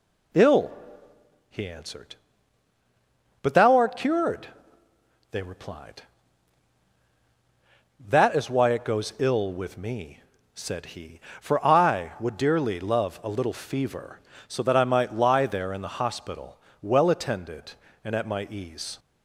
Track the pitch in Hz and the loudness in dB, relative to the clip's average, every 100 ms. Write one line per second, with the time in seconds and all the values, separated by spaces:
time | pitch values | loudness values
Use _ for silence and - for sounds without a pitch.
0 | _ _ _ 156 254 240 87 - - - | _ _ _ 4 6 6 0 -12 -20 -20
1 | - _ _ _ _ - 95 82 80 73 | -20 _ _ _ _ -10 -10 -10 -14 -16
2 | - - _ _ _ _ _ _ _ _ | -18 -20 _ _ _ _ _ _ _ _
3 | _ _ _ _ 139 143 226 262 233 - | _ _ _ _ 2 6 8 8 4 0
4 | 269 330 339 92 - - _ _ _ _ | -2 0 0 -4 -12 -20 _ _ _ _
5 | _ _ _ 104 92 92 - 78 60 - | _ _ _ -8 -8 -14 -14 -14 -16 -20
6 | - _ _ _ _ _ _ _ _ _ | -20 _ _ _ _ _ _ _ _ _
7 | _ _ _ _ _ _ _ _ _ _ | _ _ _ _ _ _ _ _ _ _
8 | 113 143 220 170 - 127 120 120 - 107 | 2 4 4 2 0 2 4 2 -2 -4
9 | 104 - 131 120 98 90 92 101 104 120 | -4 -2 0 0 -2 -6 -10 -8 -8 -8
10 | 76 78 _ _ _ - - 90 - 90 | -12 -18 _ _ _ -16 -8 -8 -10 -16
11 | 80 82 - - - 147 143 160 175 104 | -18 -20 -20 -20 -2 0 4 6 4 0
12 | 82 - 117 101 139 165 127 90 95 117 | -6 -6 -6 -2 0 0 -2 -4 0 0
13 | 98 - 110 107 120 - - 135 123 - | 0 -6 -6 -4 -4 -6 -8 -4 -4 -6
14 | - - _ - - - 120 131 127 127 | -14 -20 _ -20 -12 -4 2 4 4 2
15 | 120 110 120 131 139 98 92 98 95 - | 0 2 4 4 0 -2 -4 -6 -8 -4
16 | 123 - - 78 65 - _ _ 101 127 | -6 -6 -12 -12 -14 -20 _ _ 2 4
17 | 170 160 - 101 85 78 - - _ _ | 4 2 -2 -6 -8 -16 -18 -20 _ _
18 | 110 110 110 101 101 104 87 80 - - | -6 -4 -4 -6 -6 -10 -12 -12 -12 -14
19 | _ _ | _ _